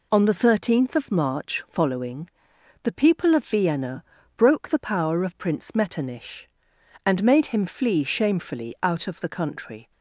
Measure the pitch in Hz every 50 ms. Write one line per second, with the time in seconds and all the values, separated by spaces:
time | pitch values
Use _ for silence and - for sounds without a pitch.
0 | _ _ - 208 208 208 202 - - 240 220 196 - - 233 240 254 247 - 311
1 | - - 196 175 147 135 131 147 - - - - - _ _ - 165 139 127 123
2 | 127 123 123 139 165 _ _ _ _ _ _ _ _ _ _ _ _ 233 - -
3 | 262 320 330 - - 339 320 302 - - - 214 196 170 147 139 131 123 131 -
4 | _ _ _ _ _ _ _ - 220 254 311 - - - - 285 - - 214 180
5 | 160 160 165 170 185 180 - _ - 180 151 131 - - - 220 214 175 - -
6 | 139 127 123 123 - - - - - _ _ _ _ _ _ _ _ _ _ -
7 | _ 196 190 180 202 233 269 311 294 - - 214 196 180 - - 269 240 196 156
8 | 139 - - - 220 208 202 170 - - 131 120 113 117 - _ - 180 170 165
9 | - - 165 - - - - - 170 147 - - - - 113 110 117 _ _ _